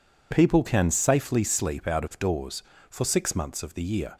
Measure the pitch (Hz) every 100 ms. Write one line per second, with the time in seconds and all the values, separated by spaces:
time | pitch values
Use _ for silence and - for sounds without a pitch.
0 | _ _ _ - 165 123 117 110 87 -
1 | - 139 - 123 104 - 92 71 - 80
2 | 76 - 95 78 67 - _ - _ -
3 | 127 185 - - 71 - 78 - 87 107
4 | 69